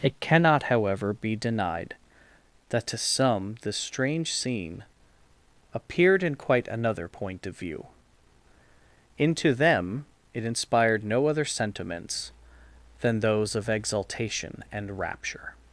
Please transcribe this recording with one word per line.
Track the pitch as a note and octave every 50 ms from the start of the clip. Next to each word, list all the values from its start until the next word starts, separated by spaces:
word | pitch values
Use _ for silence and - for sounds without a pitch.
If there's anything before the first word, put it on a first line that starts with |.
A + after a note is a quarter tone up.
It | - C#3 - _
cannot, | - - D#3+ E3 E3+ D#3+ D3+ C#3 -
however, | - B2+ A2+ G#2+ G2 G2 F#2+ G2+ G2+ G#2+
be | - - A2 A2
denied | G#2+ - A#2 A#2 G#2+ F#2+ F2 E2 E2+ F#2 - - _ _ _ _ - - _ _ _ _ _ _ _ _ _
that | - A#2 -
to | - -
some | A2+ - - - - C3 C3 A2+ G2 F#2+ G2+ A2 - -
this | G#2 G2+
strange | - - - - - C3 C3+ D#3 E3 D#3+ - -
scene | - - B2+ B2 G#2+ F2 D#2+ F2 G#2 - _ _ _ _ _ _ _ _ _ _ _ _ _ _ _ _ _ -
appeared | - _ - - - F3 F#3 F#3+ F#3+ F#3
in | E3 C#3+
quite | - - - C3 B2 -
another | - G#2 A#2 A2+ A2+ G#2+ E2+ E2+
point | E2+ - - G#2 F#2+ F#2 F2+ -
of | F#2+ E2+ -
view. | - E2+ D2+ - - - _ _ _ _ _ _ _ _ _ _ _ _ - _ _ _ _ _ _ _ _ _ _ _ _ -
Into | C#3+ D#3+ E3 - - D#3 B2+
them | A#2 D3 E3+ D3+ G2+ F2+ F2+ G#2 C#3 C#3+ _ _ _ _ _ -
it | A#2 A2
inspired | A2+ A#2+ - - _ - A#2 A#2 A2+ A2 G#2 G#2+
no | G#2 A2 B2+ C#3+
other | D3+ D3+ D3+ D3
sentiments | - - - A#2 G#2 F#2+ - F#2 F2+ E2+ E2+ - - - - - - - - - - - - - - - - - - - -
than | - A#2+ A2 A2
those | A2 A2 G#2+ G#2+ G#2+ G#2 -
of | A2 G#2 A2+
exultation | A2 G#2+ G#2 - G#2+ G#2 F#2+ - - - A#2 G#2+ - - - - - - - -
and | - G#2 G#2 G2 G2 F#2
rapture. | F2 F2 - - - - - - - - - - - _